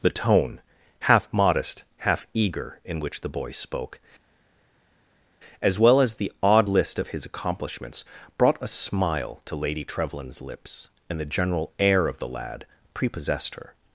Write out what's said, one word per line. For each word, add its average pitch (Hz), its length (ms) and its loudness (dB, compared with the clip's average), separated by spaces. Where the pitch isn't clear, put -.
The 92 80 2
tone, 82 520 2
half - 300 4
modest, 90 520 2
half - 360 -2
eager, 78 500 -2
in 85 160 -6
which 73 220 -6
the 76 80 -6
boy 67 220 -6
spoke, - 480 -6
as 98 200 2
well 120 200 8
as 120 160 2
the - 160 -4
odd 104 260 6
list 95 320 2
of - 100 -6
his 76 160 -6
accomplishments, - 760 -8
brought 123 240 4
a 120 60 -6
smile 78 800 -2
to - 100 -6
Lady 76 300 -4
Trevlyn's 71 560 -6
lips, - 480 -12
and 82 100 -4
the 78 60 -4
general 87 540 -2
air 98 280 4
of 67 100 -4
the 62 120 -6
lad 58 360 -10
prepossessed 76 600 -4
her. - 200 -18